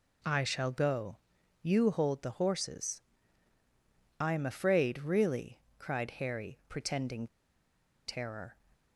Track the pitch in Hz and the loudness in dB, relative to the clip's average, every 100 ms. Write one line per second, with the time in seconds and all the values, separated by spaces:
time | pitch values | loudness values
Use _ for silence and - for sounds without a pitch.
0 | _ _ 160 147 131 - 131 127 147 131 | _ _ -2 0 0 -2 -2 2 0 0
1 | 107 - _ _ _ _ 165 202 226 175 | -4 -12 _ _ _ _ 2 4 4 4
2 | 147 139 127 - 185 185 - - - - | 2 2 -4 0 0 0 -4 -6 -8 -8
3 | _ _ _ _ _ _ _ _ _ _ | _ _ _ _ _ _ _ _ _ _
4 | _ _ 156 165 139 - 190 185 127 127 | _ _ 0 0 -2 0 4 6 4 0
5 | 143 190 202 123 117 - _ _ - 131 | 0 2 4 0 -6 -18 _ _ -4 -4
6 | 120 - 131 117 101 - _ 147 - 139 | -4 -4 -6 -4 -8 -14 _ -10 -4 -2
7 | 131 117 117 _ _ _ _ _ _ _ | -2 -6 -10 _ _ _ _ _ _ _
8 | - - 120 107 113 - _ _ _ | -12 -8 -8 -8 -12 -16 _ _ _